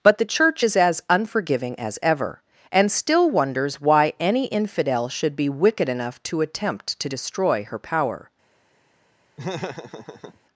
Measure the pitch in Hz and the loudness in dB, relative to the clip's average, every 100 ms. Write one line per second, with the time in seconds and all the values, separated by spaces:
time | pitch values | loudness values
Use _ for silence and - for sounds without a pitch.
0 | 208 214 220 - 320 311 226 202 175 165 | 6 4 -2 2 2 2 0 4 2 2
1 | - 180 220 220 165 131 123 123 110 - | 0 0 2 -4 0 -2 -2 -6 -6 -2
2 | 165 151 101 - _ _ _ 190 202 - | 0 0 -2 -6 _ _ _ 2 2 0
3 | - 330 349 196 139 131 139 139 147 151 | 2 2 4 2 0 0 -2 0 4 6
4 | 151 - 175 247 269 208 208 - 139 123 | 4 2 0 0 0 -2 -2 -2 0 0
5 | 123 - 156 147 143 139 196 214 143 123 | -2 -2 -4 0 -4 2 0 2 -2 -2
6 | 120 - - 160 156 - 202 104 - - | -6 -8 -8 -4 -4 -4 -6 -6 -10 -8
7 | 143 131 - - 190 113 104 113 - 160 | -8 -8 -8 -2 0 0 -4 -12 -4 0
8 | 135 92 - _ _ _ _ _ _ _ | 0 -4 -12 _ _ _ _ _ _ _
9 | _ _ _ - 135 175 175 139 - - | _ _ _ -12 -8 -6 -8 -10 -14 -16
10 | - 101 - _ _ | -16 -18 -20 _ _